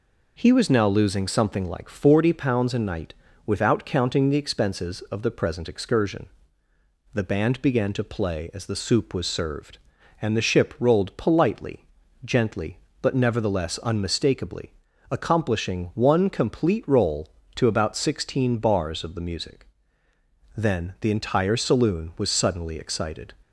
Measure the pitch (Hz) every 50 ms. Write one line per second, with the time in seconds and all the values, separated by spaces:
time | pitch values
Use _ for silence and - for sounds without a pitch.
0 | _ _ _ _ _ _ _ - - 240 254 262 208 - 135 120 107 101 98 107
1 | 107 101 92 101 95 92 - - 110 101 - 101 92 87 85 85 - - - -
2 | - 143 151 160 160 170 165 - - 135 123 123 123 123 123 120 110 98 87 82
3 | 78 - - _ _ - _ _ _ - 104 92 107 110 151 - - - - 143
4 | 123 127 - 143 135 139 143 147 143 - - - 113 98 92 - 90 87 90 -
5 | - - - 101 110 117 - - - 87 82 87 80 - - - - - 127 110
6 | 104 95 - - - - - _ _ _ _ _ _ _ _ _ _ _ _ _
7 | _ _ - 104 95 - 98 98 107 117 127 - - 143 123 113 101 101 101 -
8 | 104 - - - 104 87 82 78 82 85 - 95 - - 98 - - - 123 113
9 | - - - 92 85 - - - 87 78 71 67 - - - - _ _ _ _
10 | _ - _ _ - 107 110 113 110 - - 156 120 - - - 120 123 117 104
11 | 95 98 _ - - 175 165 165 156 113 92 - - - - - _ _ _ _
12 | _ _ _ _ 131 117 - 123 113 104 - 98 80 82 90 - _ _ _ _
13 | - 131 - 131 123 120 110 120 107 104 98 95 85 87 - - - 117 113 107
14 | 98 95 - - - 139 131 - - 95 - - - - _ _ _ _ _ _
15 | _ - 135 - - - 170 170 143 - 113 - - - 92 90 87 85 - 110
16 | 117 139 151 170 190 190 - - 131 107 - - - 160 208 226 - - 139 127
17 | 101 80 76 73 78 _ _ _ _ _ _ - 127 117 98 113 107 92 - -
18 | - 160 147 - - - - 143 127 123 120 110 113 113 104 92 78 78 80 -
19 | - 82 78 85 85 87 85 80 - - - _ - _ _ _ _ _ _ _
20 | _ _ _ _ _ _ _ _ _ _ - - 104 110 95 87 85 92 92 _
21 | - 110 104 107 - - - 98 95 95 117 120 - - 151 127 120 107 92 80
22 | 80 82 - - 104 - - - - 101 87 90 85 82 80 - - - - -
23 | 90 80 80 - 58 - - _ _ _